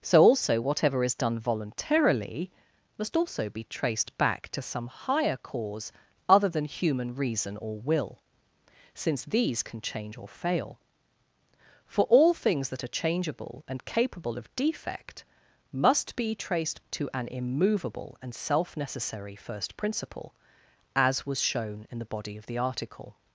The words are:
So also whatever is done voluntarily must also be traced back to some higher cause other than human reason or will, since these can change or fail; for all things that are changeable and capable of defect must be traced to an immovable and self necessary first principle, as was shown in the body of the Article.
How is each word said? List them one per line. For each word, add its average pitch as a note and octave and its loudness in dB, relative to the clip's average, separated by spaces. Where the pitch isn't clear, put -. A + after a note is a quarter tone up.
So D#3+ 8
also F3+ 6
whatever C3+ 2
is B2 0
done A#2 0
voluntarily B2 0
must - -6
also D#4+ 0
be A2+ -8
traced - -4
back - 0
to - -6
some A#2+ -6
higher B3+ 0
cause A2 -6
other G3 8
than D#3 0
human B2+ 0
reason A#2 -2
or G#2+ -6
will, C3 0
since - -2
these D3 0
can - -8
change G#2+ -8
or G#2+ -12
fail; - -4
for - 2
all D#4 8
things D3+ 0
that - -6
are - -6
changeable E3 -4
and - -8
capable E3 -2
of - -12
defect - -4
must E3 2
be A3 -2
traced - -4
to - -4
an B2 -2
immovable C3+ 0
and B2 -8
self - -2
necessary G#2 -6
first - -8
principle, - -6
as C3+ 2
was C#3 -4
shown G#2+ -4
in A#2+ -6
the A#2 -6
body G#2+ -6
of G#2+ -14
the A#2+ -4
Article. - -6